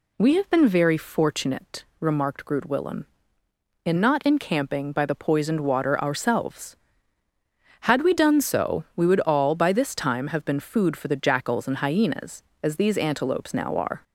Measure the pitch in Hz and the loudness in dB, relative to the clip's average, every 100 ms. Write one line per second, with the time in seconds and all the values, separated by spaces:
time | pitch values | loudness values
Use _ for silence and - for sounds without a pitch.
0 | _ _ 240 339 403 339 269 180 165 160 | _ _ 4 4 2 4 4 4 4 2
1 | - - 151 - 139 131 _ - _ _ | -2 0 0 0 -4 -6 _ -18 _ _
2 | 160 151 139 - - 143 - 139 - - | -2 0 -2 -6 -6 -6 -4 -6 -6 -10
3 | - _ _ _ _ _ _ _ - 170 | -12 _ _ _ _ _ _ _ -2 2
4 | 226 294 285 294 - 156 139 143 143 147 | 2 2 2 0 0 -2 -2 -4 -4 -2
5 | 147 143 - 156 151 160 143 131 135 143 | -2 -2 0 0 0 -2 0 0 0 -2
6 | 147 143 - 226 - - - _ _ _ | -2 -2 0 0 -2 -12 -18 _ _ _
7 | _ _ _ _ _ _ _ _ - 254 | _ _ _ _ _ _ _ _ 0 2
8 | 339 349 302 294 - 110 90 - - - | 4 4 4 4 2 -2 0 -4 -6 0
9 | 175 196 - 147 139 165 170 196 277 - | 2 4 2 2 2 2 2 2 -2 -4
10 | 143 123 147 160 - 139 - 233 180 - | -2 -2 -2 -4 -2 -4 -2 0 0 -2
11 | 143 139 147 131 - 120 131 135 143 175 | -4 -2 2 0 0 -4 -2 -4 -2 0
12 | 208 - - - _ _ 156 151 208 196 | 0 -2 -10 -16 _ _ -6 0 0 0
13 | 156 143 131 - - 120 - 82 - - | -2 -2 -2 -4 -4 -6 -2 -4 -4 -8
14 | _ | _